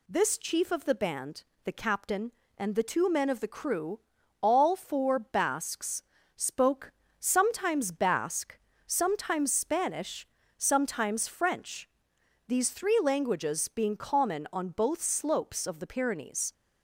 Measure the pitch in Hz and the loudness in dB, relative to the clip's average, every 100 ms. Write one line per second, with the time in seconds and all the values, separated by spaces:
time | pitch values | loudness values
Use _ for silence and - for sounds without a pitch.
0 | - 233 427 - - 330 359 330 - 240 | -2 2 2 2 0 0 2 0 0 0
1 | 190 139 135 160 _ _ - - 226 202 | 0 -2 -8 -12 _ _ -10 -4 -2 -2
2 | - 196 233 _ _ - 202 208 226 330 | -2 -4 -4 _ _ -6 -2 -2 0 2
3 | 370 311 277 247 208 - 311 185 156 214 | 2 2 2 -2 -6 -6 -4 -2 -4 -10
4 | _ _ _ _ 208 254 302 370 - 285 | _ _ _ _ 4 6 4 2 -2 0
5 | 262 262 214 202 160 139 - - - - | 2 0 0 0 0 -2 -8 -8 -8 -8
6 | _ _ _ - - - 262 277 - _ | _ _ _ -6 -6 2 2 2 -10 _
7 | _ _ - 359 427 453 370 302 202 165 | _ _ 2 4 4 2 0 0 -2 2
8 | 190 147 131 - - - _ _ - - | 2 2 0 -6 -8 -16 _ _ -6 0
9 | 349 415 - 320 285 - - 320 330 151 | 2 0 0 0 2 0 0 0 0 -4
10 | 190 - - _ _ _ - 277 277 - | -8 -10 -16 _ _ _ 2 2 2 0
11 | 214 220 - - 349 113 - - - _ | -2 0 -4 0 0 0 -8 -14 -16 _
12 | _ _ _ _ - 254 247 - 381 453 | _ _ _ _ -2 0 0 -2 0 2
13 | 294 277 254 175 156 160 - - 214 208 | 2 2 0 0 -2 -2 -4 0 -2 -2
14 | - 285 254 151 151 185 180 160 226 330 | 0 2 2 -2 -6 -6 -4 0 0 0
15 | - - 294 277 - - - 160 175 254 | -2 -2 0 0 0 -6 -6 -6 -8 -4
16 | 254 175 127 - - _ _ _ | -2 -4 -6 -6 -6 _ _ _